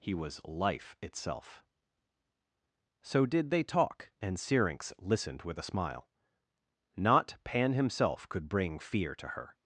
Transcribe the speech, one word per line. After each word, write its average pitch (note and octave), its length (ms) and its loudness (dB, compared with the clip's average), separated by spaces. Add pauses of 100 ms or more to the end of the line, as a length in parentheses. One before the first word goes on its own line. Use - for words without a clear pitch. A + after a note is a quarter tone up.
He G2 140 -2
was D#2 280 -6
Life E2+ 560 -2
itself. - 640 -8 (1400)
So C3+ 240 4
did D3 240 0
they E3+ 100 2
talk, - 480 0 (100)
and F#2+ 200 -2
Syrinx G2 600 2
listened F#2+ 440 -2
with E2+ 160 -6
a - 40 -8
smile. D2 460 -4 (880)
Not A2+ 460 4
Pan B2+ 300 0
himself B2+ 540 0
could D#2 220 -6
bring F2+ 300 0
Fear F2 360 -2
to - 140 -12
her. - 260 -10 (100)